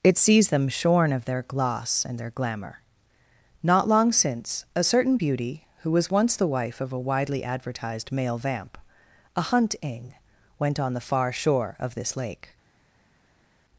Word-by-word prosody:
It 185 Hz, -1 st, +6 dB
sees 215 Hz, -2 st, +10 dB
them 140 Hz, -5 st, 0 dB
shorn 170 Hz, +3 st, +2 dB
of 125 Hz, -3 st, -5 dB
their 130 Hz, 0 st, -4 dB
gloss 120 Hz, -3 st, -1 dB
and 125 Hz, -, -8 dB
their 115 Hz, 0 st, -9 dB
glamour. 110 Hz, -, -7 dB, 0.8 s
Not 180 Hz, +4 st, +3 dB
long 220 Hz, +2 st, +4 dB
since 140 Hz, -, +1 dB
a 175 Hz, -, +1 dB
certain 250 Hz, +8 st, +4 dB
beauty 135 Hz, -, -3 dB, 0.2 s
who 160 Hz, -, -3 dB
was 170 Hz, +1 st, +1 dB
once 210 Hz, +5 st, +3 dB
the 190 Hz, -, +1 dB
wife 125 Hz, -4 st, -4 dB
of 130 Hz, 0 st, -7 dB
a 125 Hz, -, -5 dB
widely 135 Hz, +1 st, -3 dB
advertised 125 Hz, -2 st, -7 dB
male 130 Hz, -3 st, -3 dB
vamp, 120 Hz, -4 st, -7 dB, 0.6 s
a -, -, 0 dB
hunt 240 Hz, -3 st, +1 dB
ing 125 Hz, -3 st, -10 dB, 0.5 s
went 145 Hz, 0 st, -2 dB
on 130 Hz, -3 st, -2 dB
the 125 Hz, -, -6 dB
far 125 Hz, +1 st, -2 dB
shore 125 Hz, -7 st, -1 dB
of 125 Hz, -1 st, -7 dB
this -, -, -4 dB
lake. 125 Hz, -5 st, -9 dB
135 Hz, 165 wpm, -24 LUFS, 125-170 Hz, 0.8 s, sees